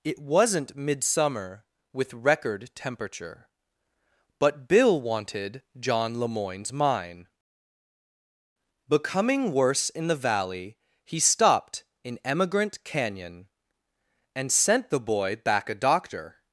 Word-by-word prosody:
It 155 Hz, -, -5 dB
wasn't 155 Hz, -, +2 dB
midsummer, 140 Hz, -, -1 dB, 0.3 s
with 130 Hz, -1 st, -5 dB
record 125 Hz, -3 st, 0 dB
temperature 130 Hz, -4 st, -10 dB, 0.9 s
but 145 Hz, -2 st, +1 dB
Bill 235 Hz, -, +6 dB
wanted 110 Hz, -1 st, -6 dB, 0.2 s
John 115 Hz, -2 st, -1 dB
LeMoyne's 105 Hz, -3 st, -5 dB
mine. 100 Hz, -12 st, -2 dB, 1.6 s
Becoming 215 Hz, -, +1 dB
worse 130 Hz, -1 st, +2 dB
in 165 Hz, 0 st, -7 dB
the 165 Hz, -, +2 dB
valley 95 Hz, -6 st, -3 dB, 0.3 s
he 165 Hz, -, -7 dB
stopped 155 Hz, -, +4 dB, 0.2 s
in 120 Hz, -1 st, -10 dB
Emigrant 190 Hz, +8 st, -1 dB
Canyon 95 Hz, -, -6 dB, 0.9 s
and 130 Hz, 0 st, -4 dB
sent 220 Hz, -1 st, +4 dB
the 145 Hz, -3 st, 0 dB
boy 105 Hz, -3 st, -2 dB
back 105 Hz, -2 st, -1 dB
a -, -, -4 dB
doctor. -, -, -1 dB
130 Hz, 105 wpm, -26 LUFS, 105-150 Hz, 1.6 s, Bill